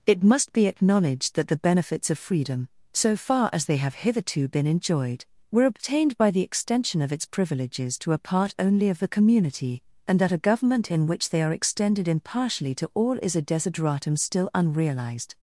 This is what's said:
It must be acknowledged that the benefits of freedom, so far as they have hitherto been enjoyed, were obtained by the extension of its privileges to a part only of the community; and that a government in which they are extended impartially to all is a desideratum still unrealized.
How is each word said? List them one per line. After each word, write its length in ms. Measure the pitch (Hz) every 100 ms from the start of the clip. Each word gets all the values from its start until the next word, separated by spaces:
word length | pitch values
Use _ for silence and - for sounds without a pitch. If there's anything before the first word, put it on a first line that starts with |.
| -
It 160 | 190
must 280 | 196 277 -
be 140 | 226
acknowledged 680 | 202 - 190 202 160 131 -
that 120 | - 156
the 140 | 156
benefits 480 | 175 180 160 160 -
of 80 | 156
freedom, 520 | - 175 135 127 123 - _
so 240 | - 226
far 360 | 214 - 262 226
as 120 | 170
they 120 | - 143
have 240 | 139 -
hitherto 460 | 208 233 - 156 135
been 180 | 147
enjoyed, 600 | 147 170 - 156 127 123 - - _
were 140 | 220
obtained 520 | 262 214 - 294 311 240
by 140 | 214
the 100 | 190
extension 640 | - - - 240 240 170
of 80 | 139
its 160 | 147 -
privileges 720 | - 180 139 127 - 127 -
to 140 | -
a 40 | 156
part 380 | - 185 196 -
only 320 | 190 202 202
of 80 | 175
the 140 | 190
community; 720 | - 214 233 160 - 127 123 - - -
and 100 | 185
that 140 | 185
a 180 | 175 202
government 400 | 226 247 254 208
in 160 | 165
which 240 | 156 165 -
they 140 | 165
are 100 | 156
extended 540 | 165 - - 208 208 170
impartially 680 | 160 - 240 254 - 139
to 160 | 131 165
all 240 | - 233 254
is 160 | 190
a 80 | 165
desideratum 760 | 147 160 180 165 156 143 - 151
still 320 | - 185 185
unrealized. 800 | 185 165 151 160 127 120 120 - - _